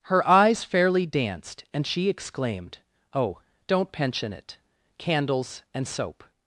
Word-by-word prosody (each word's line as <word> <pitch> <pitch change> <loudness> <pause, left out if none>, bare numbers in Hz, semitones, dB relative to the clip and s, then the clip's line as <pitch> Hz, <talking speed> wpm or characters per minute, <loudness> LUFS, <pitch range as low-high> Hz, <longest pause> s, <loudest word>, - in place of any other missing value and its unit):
Her 185 -1 +2
eyes 200 +4 +8
fairly 185 0 +3
danced, 120 - -4
and 145 +1 -2
she 175 +8 0
exclaimed: 120 - -5 0.3
'Oh! - - -1 0.3
Don't 190 0 +1
pension 125 -7 -3
it! 95 - -15 0.4
Candles! 140 -7 -1
and 130 -1 -4
soap! - - -6
145 Hz, 130 wpm, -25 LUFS, 125-185 Hz, 0.4 s, eyes